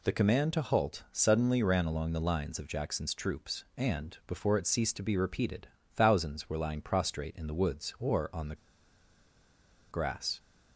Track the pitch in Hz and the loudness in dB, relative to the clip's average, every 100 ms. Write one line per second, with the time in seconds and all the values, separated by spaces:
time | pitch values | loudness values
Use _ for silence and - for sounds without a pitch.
0 | - - 101 123 151 160 127 117 71 - | -2 2 4 4 2 -2 2 2 0 -6
1 | - - - 110 123 127 101 92 82 80 | -12 0 4 4 4 2 4 4 2 0
2 | 80 82 82 80 73 - 73 78 73 - | 0 0 0 0 -2 -8 -6 -6 -4 -6
3 | 80 - 98 73 - - - - 131 76 | -6 -4 -2 -4 -6 -10 -10 -4 -2 -2
4 | 78 - - 90 104 104 90 - 110 - | -6 -14 -10 -2 2 2 2 0 0 -2
5 | 101 95 92 - 123 - - _ _ - | -2 0 0 0 -4 -4 -14 _ _ 4
6 | 110 98 80 76 - 80 78 78 - 95 | 6 6 2 -8 -6 -4 -2 -4 0 0
7 | - - 76 - 78 78 92 76 - - | 0 -4 -8 -8 -6 0 0 0 -10 -6
8 | 127 101 76 80 76 73 _ _ _ _ | -2 0 -2 -6 -6 -10 _ _ _ _
9 | _ _ _ _ _ _ _ _ - 85 | _ _ _ _ _ _ _ _ -8 -4
10 | 73 - - - _ _ _ | -2 -4 -6 -8 _ _ _